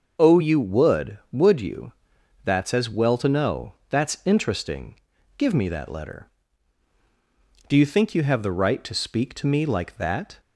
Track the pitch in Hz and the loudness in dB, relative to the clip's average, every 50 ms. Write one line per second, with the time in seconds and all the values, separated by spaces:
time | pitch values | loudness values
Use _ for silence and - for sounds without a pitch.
0 | _ _ _ - 165 156 170 180 165 151 156 151 120 92 92 113 156 156 104 76 | _ _ _ 4 6 8 8 6 6 4 2 2 0 0 2 4 4 4 4 0
1 | 71 - 104 - _ _ - 123 165 208 196 131 101 69 - - - 123 _ _ | -2 -8 -12 -18 _ _ -2 2 4 4 4 2 -2 -8 -8 -10 -14 -16 _ _
2 | _ _ _ _ _ _ _ _ - 98 95 92 92 - - 123 120 110 101 104 | _ _ _ _ _ _ _ _ -2 -2 -2 -2 -2 -2 -4 -4 -4 -4 -2 0
3 | 113 117 120 123 - 139 139 147 151 113 78 62 62 - _ _ _ _ - 143 | 0 0 0 0 0 0 0 0 -2 -2 -4 -6 -10 -14 _ _ _ _ -2 -2
4 | 151 - - - _ 185 202 214 - - 98 - - - 73 67 62 50 - _ | -2 -2 -8 -6 _ 0 0 0 0 -2 -4 -6 -6 -8 -8 -10 -10 -16 -20 _
5 | _ _ _ _ _ _ _ - 294 277 190 135 98 90 82 76 65 - 76 78 | _ _ _ _ _ _ _ -2 -2 0 2 0 0 -2 -4 -6 -8 -10 -10 -10
6 | 76 - - - - _ _ _ _ _ _ _ _ _ _ _ _ _ _ _ | -10 -12 -14 -18 -20 _ _ _ _ _ _ _ _ _ _ _ _ _ _ _
7 | _ _ _ _ _ _ _ _ _ _ _ _ _ _ 147 143 147 143 - 202 | _ _ _ _ _ _ _ _ _ _ _ _ _ _ 4 4 4 4 2 0
8 | 220 214 - 170 143 139 139 117 101 101 90 90 95 98 131 - - - 107 - | 0 2 0 -2 0 0 0 0 -2 -4 0 0 2 0 0 -2 -6 -8 -8 -8
9 | - - - 113 127 - - - - 143 143 147 156 156 113 87 87 - - - | -8 -4 -4 -4 -4 -4 -6 -4 -2 -2 0 0 -2 -2 -2 -4 -4 -6 -8 -6
10 | 90 82 92 131 214 _ - - _ _ _ | -4 -4 -4 -4 -6 _ -18 -20 _ _ _